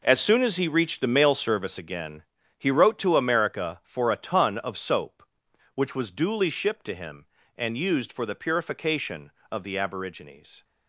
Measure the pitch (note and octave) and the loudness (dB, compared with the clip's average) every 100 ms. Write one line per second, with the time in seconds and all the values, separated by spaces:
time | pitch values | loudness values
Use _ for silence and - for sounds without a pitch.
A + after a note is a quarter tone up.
0 | - B2+ - A#3 B3 F3+ E3+ D#3 E3 - | 4 4 6 4 4 0 0 0 0 -2
1 | B2 C3 D3 C3+ - G#2 F#2 - E2 F2+ | 0 4 4 4 0 -2 -2 -8 -8 -8
2 | D#2 D2+ _ _ _ _ C#3 C3+ G3+ G#3+ | -8 -12 _ _ _ _ 0 6 6 4
3 | F#3+ D#3 B2+ A#2+ G#2 G2+ E2+ E2+ _ - | 2 2 4 2 2 -2 -6 -8 _ -2
4 | A#2+ G2+ - F#3 B2 G2+ B2 - - A#2+ | 0 0 0 2 2 0 -8 -8 -2 -2
5 | D2+ _ _ _ _ _ _ - C3+ C3 | -2 _ _ _ _ _ _ -4 -2 -2
6 | A2 F2+ F3+ A3 F#3 - G3+ A3 - F2+ | -6 -2 -2 0 -2 0 -2 -4 -10 -8
7 | E2 C#2+ _ _ _ - A#2 A#2 F#3 D3+ | -10 -14 _ _ _ -6 -6 -2 0 0
8 | A2+ - A2 G#2 D#3+ E3 - C3+ D#3+ D3+ | -2 -6 -6 -4 -2 -2 -4 -4 -2 -2
9 | - E2 C#2+ _ _ G#2+ F#2+ F#2+ G2 F#2+ | -4 -10 -14 _ _ -10 -6 -4 -4 -4
10 | F#2 E2 D2 C#2+ - - _ _ | -8 -10 -18 -20 -20 -20 _ _